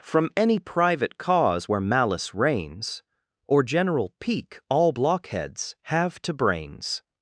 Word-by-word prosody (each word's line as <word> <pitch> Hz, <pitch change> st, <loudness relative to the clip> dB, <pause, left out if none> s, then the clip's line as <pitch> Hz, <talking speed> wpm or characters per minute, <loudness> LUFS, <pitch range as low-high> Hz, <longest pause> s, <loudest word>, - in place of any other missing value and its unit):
From 160 Hz, 0 st, +1 dB
any 220 Hz, +2 st, +4 dB
private 175 Hz, -2 st, +1 dB
cause 160 Hz, -, +2 dB
where 105 Hz, -1 st, 0 dB
malice 105 Hz, -3 st, +1 dB
reigns, 80 Hz, +9 st, -2 dB, 0.4 s
Or 140 Hz, 0 st, +5 dB
general 165 Hz, +6 st, 0 dB
pique 230 Hz, -2 st, -5 dB
all 165 Hz, +4 st, +5 dB
blockheads 160 Hz, +6 st, -2 dB
have 165 Hz, +2 st, -1 dB
to 175 Hz, -, -3 dB
brains." 85 Hz, -, -2 dB
160 Hz, 125 wpm, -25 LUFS, 105-175 Hz, 0.4 s, Or